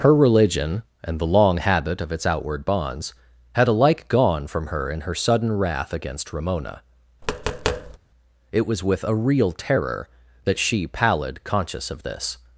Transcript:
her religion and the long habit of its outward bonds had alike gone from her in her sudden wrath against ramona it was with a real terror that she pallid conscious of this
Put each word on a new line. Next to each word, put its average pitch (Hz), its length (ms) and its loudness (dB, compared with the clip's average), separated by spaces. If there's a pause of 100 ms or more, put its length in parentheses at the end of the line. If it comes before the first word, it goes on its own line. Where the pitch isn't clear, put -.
her 147 140 6
religion 110 640 4 (220)
and 82 160 -4
the 82 80 -2
long 95 300 4
habit 85 440 0
of 80 100 -6
its 82 140 -6
outward 73 400 -4
bonds 78 480 -4 (400)
had 120 140 4
alike 123 400 4
gone 90 400 2
from 80 200 -6
her 71 220 -4
in 80 120 -6
her 87 120 -6
sudden 113 380 0
wrath 87 420 -2
against 71 400 -8
ramona 78 480 -4 (1700)
it 110 160 2
was 95 160 -2
with 95 200 0
a 110 120 0
real 117 360 2
terror 67 560 -2 (360)
that 98 160 0
she 98 260 0
pallid 76 580 -2
conscious 92 460 -4
of - 140 -10
this - 340 -8 (200)